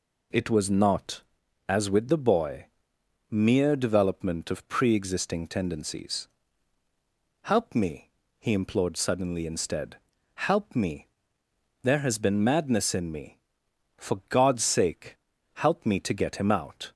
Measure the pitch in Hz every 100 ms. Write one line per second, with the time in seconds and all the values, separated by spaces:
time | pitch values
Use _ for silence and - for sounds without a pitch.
0 | _ _ _ 110 110 110 95 98 101 92
1 | - - _ _ _ _ - 95 101 98
2 | 120 160 120 90 76 65 - _ _ _
3 | _ _ _ 107 110 131 147 143 123 107
4 | 95 92 95 82 - 95 _ - 123 107
5 | 95 92 - 85 82 101 92 80 76 -
6 | 50 - - _ _ _ _ _ _ _
7 | _ _ _ _ - 214 226 123 92 71
8 | _ _ _ _ 123 101 92 104 90 80
9 | - 90 90 87 80 80 - 80 67 -
10 | _ _ _ - - 202 202 127 90 -
11 | _ _ _ _ _ _ _ _ 123 147
12 | 139 107 101 101 107 156 143 110 - 95
13 | 85 78 64 _ _ _ _ _ _ _
14 | - 101 _ 127 131 120 - - 92 -
15 | - _ _ _ _ - 151 165 - 95
16 | - 101 82 - 98 101 69 - -